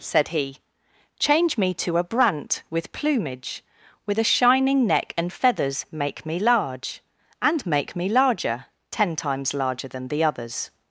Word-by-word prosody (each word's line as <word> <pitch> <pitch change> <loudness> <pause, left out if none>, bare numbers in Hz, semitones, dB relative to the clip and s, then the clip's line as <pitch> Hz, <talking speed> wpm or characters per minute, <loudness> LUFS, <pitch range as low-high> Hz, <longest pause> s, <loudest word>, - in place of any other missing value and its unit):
said 150 - +2
he, 140 -4 -2 0.6
"Change 310 0 +4
me 185 -3 +2
to 170 0 -1
a 175 - +2
brant 200 - +1
with 165 +1 -4
plumage, 165 - -3 0.4
With 205 0 -2
a 225 - +3
shining 260 +2 +5
neck - - +1
and 170 +1 -1
feathers, 140 - +1
Make 145 -1 -5
me 160 +2 -3
large, 205 - 0 0.4
and 305 -5 +2
make 150 0 -1
me 180 +2 -2
larger, 215 - +2 0.2
Ten 200 -7 0
times 140 -3 -2
larger 130 -2 -2
than 130 0 -8
the 150 +3 0
others." 120 -7 -2
170 Hz, 155 wpm, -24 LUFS, -, 0.6 s, shining